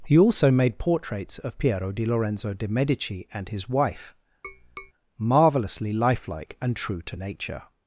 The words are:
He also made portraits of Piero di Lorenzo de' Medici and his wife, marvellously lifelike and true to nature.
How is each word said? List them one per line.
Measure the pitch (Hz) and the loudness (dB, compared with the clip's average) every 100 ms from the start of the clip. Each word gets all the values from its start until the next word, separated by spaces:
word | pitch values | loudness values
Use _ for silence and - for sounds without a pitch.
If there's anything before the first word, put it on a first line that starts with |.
He | - 151 | 6 6
also | 214 - 139 | 6 6 4
made | 131 127 - | 6 2 0
portraits | - 165 - 104 95 - | 0 0 -2 -8 -8 -8
of | 127 - | -8 -2
Piero | 139 95 95 | 0 0 -4
di | 98 | -2
Lorenzo | 113 117 110 104 107 | -2 0 -2 -4 -6
de' | 98 107 | -6 -4
Medici | 113 139 135 - 95 - | -2 0 -2 -4 -8 -10
and | 104 95 | -10 -8
his | 104 107 | -8 -4
wife, | 131 131 - - _ _ _ - - - - - _ _ - | 0 0 -4 -18 _ _ _ -20 -20 -20 -20 -20 _ _ -6
marvellously | 110 135 165 139 101 - 107 | 2 6 6 4 -2 -4 -2
lifelike | 107 120 120 - 80 78 - | 0 2 0 -4 -10 -10 -6
and | 123 113 | -4 -4
true | - 90 | -4 -6
to | - | -8
nature. | 92 95 - - 80 - _ | -10 -10 -8 -10 -10 -14 _